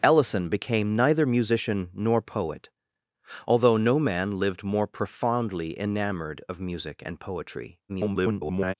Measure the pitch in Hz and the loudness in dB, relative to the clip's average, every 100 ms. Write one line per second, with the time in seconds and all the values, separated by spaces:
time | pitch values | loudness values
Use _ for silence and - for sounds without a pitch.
0 | 127 156 131 98 87 101 - 113 104 110 | 8 6 4 0 -2 -4 0 0 0 2
1 | 131 156 139 120 110 113 - 101 90 95 | 2 4 2 2 2 0 0 -2 -4 -4
2 | 110 117 - 110 82 73 - _ _ _ | 0 0 0 -4 -4 -6 -14 _ _ _
3 | _ _ - - - 117 120 110 110 143 | _ _ -20 -16 2 6 6 6 4 2
4 | 139 90 98 98 98 90 98 104 104 - | 2 0 -2 0 -2 -2 -2 0 -2 -4
5 | 101 - 120 120 113 92 82 - 104 104 | -8 -2 0 0 -2 -4 -6 -4 -2 -2
6 | 101 92 78 73 - 87 90 87 78 - | -2 -4 -6 -10 -12 -8 -6 -6 -8 -10
7 | - 85 - 90 - - 60 - _ 95 | -12 -12 -8 -8 -8 -12 -12 -16 _ -4
8 | 101 95 92 101 92 92 95 | -2 0 0 -2 -4 -2 -2